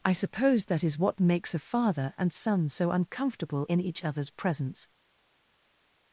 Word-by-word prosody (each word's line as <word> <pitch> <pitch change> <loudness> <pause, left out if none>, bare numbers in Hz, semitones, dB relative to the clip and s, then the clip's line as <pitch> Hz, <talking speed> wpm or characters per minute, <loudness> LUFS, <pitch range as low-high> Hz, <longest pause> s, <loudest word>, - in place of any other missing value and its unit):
I 190 - +4
suppose 220 +5 +2
that 175 -3 -1
is 155 -3 +1
what 195 +3 0
makes 175 -1 +3
a 165 - -1
father 180 - -1
and 180 -2 +1
son 195 -9 +3
so 175 +5 +2
uncomfortable 175 - -3
in 175 0 +2
each 180 -1 -4
other's 145 -2 -3
presence.' 145 -4 -3
175 Hz, 155 wpm, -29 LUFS, 155-195 Hz, -, I